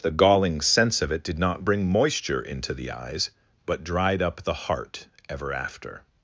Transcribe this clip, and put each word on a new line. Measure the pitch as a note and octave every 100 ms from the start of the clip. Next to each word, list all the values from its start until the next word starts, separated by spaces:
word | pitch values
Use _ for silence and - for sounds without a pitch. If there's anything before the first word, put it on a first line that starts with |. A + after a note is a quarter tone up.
The | E2
galling | D#2+ F#2+ G2 F#2+ D2+
sense | - - A#2 -
of | D2
it | D#2
did | - D#2+
not | F2+ -
bring | F#2+ G2+ F#2
moisture | G2+ D3+ - - C2
into | - C2+ -
the | C2 B1
eyes, | A#1+ B1 D2+ - _ _ _ -
but | E2
dried | E2+ F2 F#2+ G2
up | F2 -
the | -
heart | D#2 - E2 - - - _ -
ever | C#2+ C#2
after. | C2+ D2 - - G1+ _ _